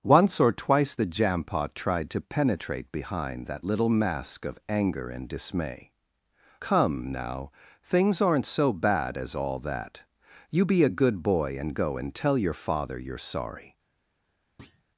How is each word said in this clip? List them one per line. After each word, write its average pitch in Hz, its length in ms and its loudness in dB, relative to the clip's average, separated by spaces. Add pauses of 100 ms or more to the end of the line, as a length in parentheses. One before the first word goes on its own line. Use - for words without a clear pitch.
Once 165 360 6
or 120 120 6
twice 139 440 2
the 113 140 0
Jampot 85 680 0
tried 87 340 -2
to 101 120 -4
penetrate 90 720 -2
behind 69 560 -6
that 78 180 -8
little 107 240 2
mask 98 560 0
of 69 140 -8 (100)
anger 98 400 0
and 64 180 -8
dismay. 73 640 -6 (680)
"Come, 76 520 0
now, 65 400 -6 (320)
things 185 380 2
aren't 165 240 4
so 139 280 0
bad 82 440 0
as 65 180 -6
all 69 260 -2
that. 65 420 -8 (480)
You 180 160 2
be 175 160 4
a 127 80 6
good 120 320 2
boy, 76 360 0
and 73 140 -2
go 73 240 -2
and 69 180 -6
tell 143 220 0
your 92 160 0
father 69 460 -4
you're 64 180 -10
sorry..." - 560 -8 (1300)